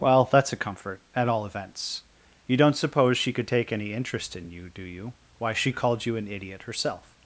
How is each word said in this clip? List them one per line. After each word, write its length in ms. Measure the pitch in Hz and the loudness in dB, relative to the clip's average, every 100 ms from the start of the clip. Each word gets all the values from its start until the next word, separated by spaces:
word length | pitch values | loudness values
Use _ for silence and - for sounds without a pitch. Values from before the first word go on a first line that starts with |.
"Well, 260 | 135 131 123 | 6 6 8
that's 200 | 135 - | 4 4
a 40 | |
comfort, 440 | - 107 95 98 95 _ | -4 -6 -8 -10 -12 _
at 140 | 127 120 | -2 0
all 160 | 113 | 0
events. 560 | 104 101 95 - - - _ _ _ _ - | -2 -8 -10 -10 -10 -10 _ _ _ _ -2
You 100 | 127 | 6
don't 180 | 147 | 6
suppose 440 | 139 151 147 127 123 | 4 0 4 4 4
she 120 | 131 | 0
could 160 | 120 113 | -2 0
take 240 | 120 117 | 0 0
any 220 | 107 104 | -4 -4
interest 420 | 110 127 113 - | -6 -4 -6 -6
in 160 | 95 85 | -12 -12
you, 180 | 87 90 | -14 -14
do 80 | 92 | -12
you? 320 | 92 90 110 - _ _ | -12 -10 -12 -14 _ _
Why, 160 | 117 | -4
she 180 | 113 135 | 0 -2
called 360 | 127 127 117 120 | 2 0 2 0
you 100 | 113 | -4
an 100 | 104 | -4
'idiot' 360 | 101 95 95 | -8 -10 -12
herself." 520 | - - 151 92 - _ | -10 -4 -4 -4 -14 _